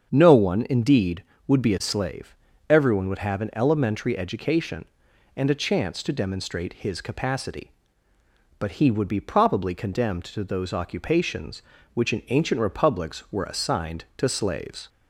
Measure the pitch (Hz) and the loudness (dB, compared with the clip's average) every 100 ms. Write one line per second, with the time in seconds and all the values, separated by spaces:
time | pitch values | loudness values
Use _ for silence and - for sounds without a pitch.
0 | _ 131 170 135 95 95 123 127 117 135 | _ 6 10 10 6 0 0 0 6 4
1 | 90 87 - _ - 139 117 92 - 104 | 4 -4 -10 _ 0 2 4 0 -2 -2
2 | 92 - - _ _ _ _ 151 135 101 | -2 -6 -16 _ _ _ _ 4 6 2
3 | 95 95 107 98 107 110 135 156 117 107 | 0 -2 -2 -2 -4 0 0 2 0 0
4 | 123 117 113 113 - 165 - 80 - _ | -4 -4 -6 -6 0 -2 -2 -12 -12 _
5 | _ _ _ - 139 143 - 196 92 - | _ _ _ -2 0 0 0 0 -2 -4
6 | - 139 95 95 - 90 87 - 104 85 | -6 -4 -4 -4 -6 -6 -6 -6 -8 -6
7 | - - - - - - - _ _ _ | -8 -6 -4 -4 -6 -12 -16 _ _ _
8 | _ _ _ _ _ _ 104 - 143 107 | _ _ _ _ _ _ -6 2 2 2
9 | 98 101 - - 226 104 92 92 104 90 | 0 -2 0 2 2 2 -4 -6 -4 -2
10 | 117 87 - - 98 95 92 95 87 92 | -2 -4 -8 -8 -6 -4 -4 -6 -6 -8
11 | - 170 175 90 80 - _ - _ - | -2 -2 0 -8 -10 -14 _ -20 _ -2
12 | 117 107 - 135 165 143 107 - 156 95 | -2 -2 0 0 0 0 -2 2 0 0
13 | 82 - - 104 80 - - 117 80 82 | -8 -10 -8 -6 -6 -6 -4 -4 -4 -10
14 | - - 131 - 101 64 50 - - _ | -12 -4 -4 -2 -4 -4 -8 -14 -20 _